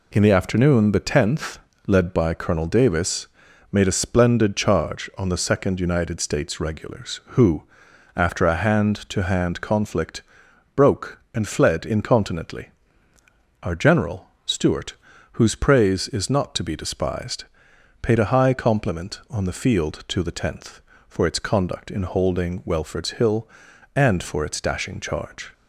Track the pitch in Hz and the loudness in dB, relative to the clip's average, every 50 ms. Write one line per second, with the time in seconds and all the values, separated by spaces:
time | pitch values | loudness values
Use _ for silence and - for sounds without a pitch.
0 | _ _ - 101 104 104 98 92 - - - 110 127 151 143 113 104 107 98 92 | _ _ 2 4 6 6 6 4 2 0 0 4 4 6 6 6 4 4 2 0
1 | - - - 147 113 101 151 160 - - - - _ _ _ _ _ - 98 95 | -2 2 2 2 2 2 0 -2 -6 -10 -14 -16 _ _ _ _ _ 2 2 2
2 | 90 87 _ 87 82 82 82 _ - - 87 80 80 82 - 110 135 117 85 80 | 2 2 _ 0 0 0 -2 _ -4 -4 -2 -2 -2 0 2 4 4 4 2 0
3 | 87 - - - - _ _ _ _ _ _ _ _ _ - 101 98 92 90 - | -2 -2 -6 -8 -10 _ _ _ _ _ _ _ _ _ 2 2 2 2 2 -2
4 | - - - 117 120 120 120 113 110 101 98 - - 110 101 85 73 - - - | -4 2 4 6 6 6 6 4 2 2 0 -2 0 2 2 2 0 -2 -8 -10
5 | - - - - 98 92 87 85 - - 110 - - 98 92 90 90 85 87 87 | -12 -14 -10 -6 -4 -2 -2 -2 0 -2 -2 -2 0 -4 -2 -2 -2 0 0 0
6 | 85 82 87 82 - - - 73 76 - - - 78 78 80 - - - - - | -2 -2 -4 -8 -4 -4 -4 -4 -4 -6 -6 -6 -6 -6 -6 -8 -12 -16 -16 -14
7 | - - - - _ - - - 123 92 78 76 - _ _ _ - _ - _ | -12 -12 -12 -14 _ -4 4 4 6 6 4 0 -6 _ _ _ -20 _ -20 _
8 | _ _ _ - 87 85 - - 123 117 82 82 95 110 107 107 104 104 104 - | _ _ _ -2 -2 0 0 2 2 2 2 2 2 2 2 2 2 0 0 -4
9 | - _ - 107 92 90 98 90 90 87 85 - - - 107 107 107 - - 80 | -8 _ -4 -4 -2 0 0 0 0 -2 -4 -6 -4 -2 0 0 0 -2 -2 -4
10 | 80 - - - _ _ _ - _ _ _ _ _ _ _ - 143 131 87 - | -4 -4 -10 -18 _ _ _ -20 _ _ _ _ _ _ _ 4 4 4 4 2
11 | - - - _ _ _ - 110 107 - - - 143 104 82 82 - - 110 107 | -6 -16 -16 _ _ _ -4 -4 -4 -4 0 2 2 2 2 0 -2 -2 -2 -2
12 | - - 131 113 98 - 92 82 - - - 58 - _ _ _ _ _ _ _ | 2 4 2 2 2 0 -6 -8 -8 -10 -12 -14 -14 _ _ _ _ _ _ _
13 | _ _ _ _ _ _ _ _ _ _ _ _ - 90 85 85 - 139 175 147 | _ _ _ _ _ _ _ _ _ _ _ _ -6 -6 -6 2 4 4 4 4
14 | 87 82 87 90 - _ _ _ _ - - - - 147 80 69 - - - _ | 0 -4 -8 -12 -14 _ _ _ _ -8 -4 0 0 0 0 0 -6 -12 -18 _
15 | _ - - - _ _ _ - 120 107 - - - - 139 131 107 95 95 92 | _ -20 -20 -20 _ _ _ 2 2 2 2 0 2 4 4 4 4 4 2 -2
16 | - - - 104 - - 131 143 - - _ - 90 82 78 - - - - - | -4 -6 -6 -6 -4 -2 -2 -2 -2 -4 _ -8 -6 -6 -8 -8 -8 -10 -6 -4
17 | - 64 - - - 127 - - - _ _ _ _ _ _ _ _ _ _ _ | -4 -4 -4 -8 -8 -10 -10 -12 -12 _ _ _ _ _ _ _ _ _ _ _
18 | - - 117 110 104 92 131 127 131 131 127 - - 123 110 104 - 107 82 80 | 0 0 2 2 2 2 2 2 2 2 0 0 0 0 0 0 -2 -4 -6 -6
19 | 87 104 - - - _ - 104 95 90 - - - 131 117 90 78 78 - - | -10 -12 -14 -16 -16 _ -6 -4 -4 -4 -4 -2 0 2 2 2 0 -2 -6 -10
20 | - - - 98 82 85 - - - 85 - - - - - - _ _ _ _ | -12 -4 -4 -2 -2 -4 -6 -6 -6 -6 -6 -8 -16 -20 -20 -20 _ _ _ _
21 | _ _ - - 95 80 - - - - - 101 92 85 - - - - - 104 | _ _ -4 -2 -2 0 0 -4 -4 0 0 0 0 -2 -6 -10 -10 -8 -6 -6
22 | 90 87 - 95 92 95 90 92 90 87 90 92 - 95 87 80 78 - - 85 | -6 -2 -2 0 0 2 0 0 -2 -4 -4 -8 -4 -2 -2 -2 -2 -4 -8 -8
23 | 82 - - - 123 110 107 110 - _ - - - - - _ - _ _ 135 | -8 -8 -2 0 0 2 2 0 -4 _ -20 -20 -20 -20 -20 _ -20 _ _ 2
24 | 143 127 95 85 - - - - 76 73 - - - 85 71 - - - 90 95 | 2 2 2 0 -4 -4 -4 -4 -4 -4 -6 -6 -4 -4 -4 -4 -8 -10 -10 -12
25 | - - 80 - - - - - - - _ _ _ | -8 -6 -6 -6 -8 -10 -14 -18 -20 -20 _ _ _